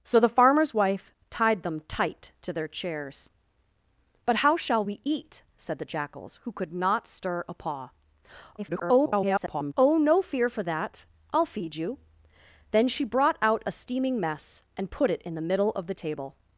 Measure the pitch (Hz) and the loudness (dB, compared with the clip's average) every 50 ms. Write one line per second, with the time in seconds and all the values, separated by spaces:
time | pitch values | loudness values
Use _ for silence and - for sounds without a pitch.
0 | _ - - 233 226 226 226 - 247 262 277 302 320 277 - 214 202 190 196 190 | _ 4 6 6 6 6 6 6 6 8 8 6 2 2 2 2 2 2 2 -2
1 | - - _ _ _ _ - - 226 220 220 185 - 175 160 156 - - - - | -6 -16 _ _ _ _ -4 0 0 0 0 0 -2 -6 -6 -6 -8 -10 -2 -2
2 | 202 160 - _ - - _ _ - - 156 165 156 151 - - - 180 160 151 | -2 -2 -2 _ -20 -20 _ _ -10 -8 -6 -6 -8 -6 -8 -8 -6 -6 -6 -6
3 | 143 135 139 - - - _ _ _ _ _ _ _ _ _ _ _ _ _ _ | -8 -6 -8 -8 -8 -10 _ _ _ _ _ _ _ _ _ _ _ _ _ _
4 | _ _ _ _ _ - 226 220 - 285 320 330 - - 247 226 202 202 202 - | _ _ _ _ _ 0 0 4 4 4 2 2 0 0 0 0 0 -2 -6 -6
5 | _ 277 311 269 - _ - - _ _ _ - - - 156 135 151 - - 156 | _ -4 -4 -4 -6 _ -20 -20 _ _ _ -12 -8 -8 -6 -8 -6 -6 -6 -6
6 | 147 143 - 139 95 - - - _ 247 202 - 190 156 170 180 180 185 208 233 | -6 -6 -10 -14 -14 -14 -14 -10 _ -12 -6 -6 -8 -6 -4 -2 0 0 0 0
7 | _ - - - - 185 175 175 - - 175 _ - 165 147 135 131 123 _ _ | _ -8 -10 -6 -6 -4 -4 -4 -6 -8 -12 _ -8 -8 -6 -6 -10 -14 _ _
8 | _ _ _ _ _ - - - - - _ - 208 - 165 - - - 247 254 | _ _ _ _ _ -20 -20 -20 -20 -20 _ -12 -6 -6 -6 -6 2 4 4 4
9 | 294 294 - 202 190 196 190 202 - - - 151 147 143 143 - 262 277 320 330 | 4 4 2 0 2 2 2 0 0 -2 -4 -4 -4 -2 2 4 4 6 6 4
10 | 294 294 320 381 370 - - 254 233 240 - 226 185 170 160 156 185 220 - - | 4 4 4 4 2 0 -2 0 0 0 -2 -4 -4 -4 -4 -4 -4 -6 -8 -16
11 | - _ _ _ _ _ - 311 339 - - 208 175 160 151 156 160 190 262 - | -20 _ _ _ _ _ 0 0 0 0 -2 -8 -6 -6 -6 -6 -4 -6 -6 -8
12 | - _ _ _ _ - _ _ - - - _ _ _ - 220 233 262 - - | -14 _ _ _ _ -20 _ _ -20 -20 -20 _ _ _ 2 4 4 4 0 -2
13 | 285 208 - 254 277 302 320 - 220 220 220 214 - 208 - - - - 247 262 | -4 0 2 2 2 2 2 2 2 2 2 0 -2 -6 -6 -6 -6 -4 -2 -2
14 | 262 262 262 226 175 160 151 151 - - - - _ _ _ - 190 175 - - | 0 0 0 0 -2 -2 -4 -6 -8 -10 -12 -14 _ _ _ -8 -8 -8 -2 0
15 | 285 226 170 - - 180 165 160 160 165 185 190 202 214 - - 175 170 190 - | 0 0 0 -2 -4 -8 -6 -4 -2 0 2 2 2 0 0 -4 -6 -6 -8 -6
16 | - 156 151 143 135 135 - _ _ _ _ | -6 -6 -6 -6 -8 -12 -12 _ _ _ _